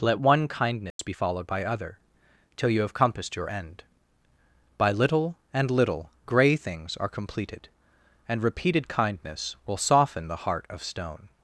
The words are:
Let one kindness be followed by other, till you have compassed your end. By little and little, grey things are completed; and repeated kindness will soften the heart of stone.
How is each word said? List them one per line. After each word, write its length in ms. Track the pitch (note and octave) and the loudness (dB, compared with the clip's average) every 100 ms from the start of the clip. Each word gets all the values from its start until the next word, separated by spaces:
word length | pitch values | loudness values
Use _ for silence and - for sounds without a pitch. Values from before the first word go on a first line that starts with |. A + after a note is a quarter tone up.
Let 160 | A2+ A2 | 0 2
one 280 | C3+ D3 D3+ | 4 4 2
kindness 560 | - A#2+ A#2 F#2+ - | -2 -2 -2 -8 -10
be 100 | - | -10
followed 380 | F#2 F2+ F2+ F#2 | -2 -2 -2 -4
by 180 | F#2+ | -4
other, 320 | F#2+ A2+ F2 - _ _ _ _ _ | -4 -6 -8 -14 _ _ _ _ _
till 140 | - B2 | -2 0
you 120 | A2 | 2
have 120 | G#2 | 0
compassed 420 | - B2 - - | 2 2 2 -10
your 160 | - F2 | -8 -6
end. 360 | G2+ E2 F2+ _ _ _ _ _ _ _ _ _ - | -8 -10 -16 _ _ _ _ _ _ _ _ _ 2
By 140 | G#2 | 2
little 460 | G2+ C3+ D#3 E3 E3+ _ | 4 2 2 0 -6 _
and 180 | C3+ C3+ | -2 2
little, 400 | B2+ A2+ D#2+ D#2+ _ | 4 2 0 -8 _
grey 320 | - A#2 C#3 D3+ | 2 6 6 4
things 400 | - E2 E2 - | -2 -10 -10 -6
are 100 | G2+ | -4
completed; 640 | - G2+ - G2+ - - _ _ _ _ _ - | -4 -6 -6 -6 -8 -18 _ _ _ _ _ -6
and 160 | A#2 | 0
repeated 460 | A2+ - F3+ E3 - | 0 0 0 0 0
kindness 680 | - G#2+ G2 - D2+ - - | 0 0 -2 -10 -10 -12 -12
will 120 | - G2 | -8 -4
soften 500 | - C#3+ C#3+ - D#2+ | 4 6 6 -2 -8
the 160 | E2 | -6
heart 220 | - E2 - | -2 -4 -6
of 140 | - | -12
stone. 460 | - - E2+ D#2 G2 _ | -10 -8 -10 -12 -18 _